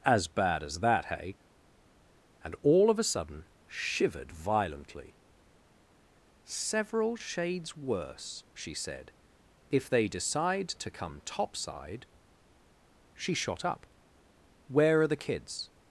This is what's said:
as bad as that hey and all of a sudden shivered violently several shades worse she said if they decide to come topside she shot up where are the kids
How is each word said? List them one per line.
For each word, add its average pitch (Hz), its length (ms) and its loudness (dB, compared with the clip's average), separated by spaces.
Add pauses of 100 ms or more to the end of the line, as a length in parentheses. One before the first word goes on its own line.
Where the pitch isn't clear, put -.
as 110 240 6
bad 87 360 0
as 76 160 -8
that 107 260 4
hey 82 300 -8 (1080)
and 85 200 -10
all 185 260 8
of 214 80 4
a 226 60 0
sudden 78 420 -2 (220)
shivered - 640 -2
violently 80 840 -2 (1300)
several 220 720 -2
shades 175 600 -6
worse 101 680 -4 (120)
she - 180 -10
said - 380 -8 (580)
if - 220 0
they 117 160 4
decide 170 600 -2
to - 200 -8
come 76 320 -10
topside 80 840 -8 (1040)
she - 220 -2
shot - 280 -4
up - 220 -4 (800)
where 156 360 6
are 156 60 4
the 147 160 -2
kids - 460 -6 (220)